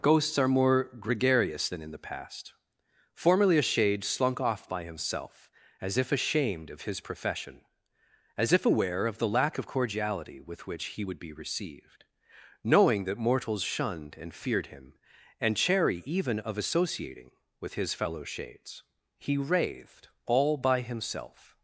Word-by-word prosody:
Ghosts 155 0 +4
are 130 - +4
more 130 0 +5
gregarious 125 +2 +1
than 90 -3 -7
in 80 0 -11
the - - -13
past. - - -10 0.6
Formerly 185 0 +5
a 150 - +5
shade 105 -4 +2
slunk 130 +4 +1
off 115 -5 -2
by 90 -2 -4
himself, 80 -2 -6 0.3
as 95 +5 -3
if 130 +1 +1
ashamed 125 - 0
of - - -12
his - - -4
profession, - - -6 0.7
as - - +2
if - - +5
aware 95 +4 +2
of 115 0 -4
the 115 - +1
lack 125 +8 +1
of - - -4
cordiality 105 -5 -3
with - - -13
which - - -6
he 105 - -3
would 95 -3 -5
be 80 -3 -11
received, 80 0 -8 0.6
knowing 100 -2 +6
that 95 +2 -3
mortals 115 -4 0
shunned 75 -2 -3
and 80 0 -11
feared - - -2
him, 65 -1 -19 0.4
and 110 -2 +2
chary 175 - +3
even 140 - -1
of 105 -1 -6
associating 105 - -2 0.3
with - - -8
his - - -2
fellow 80 -2 -4
shades. - - -10 0.3
He 140 0 -2
wraithed 140 - -2 0.2
all 140 +5 +3
by 130 -1 +2
himself. 115 -2 -7
115 Hz, 155 wpm, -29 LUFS, 95-130 Hz, 0.7 s, knowing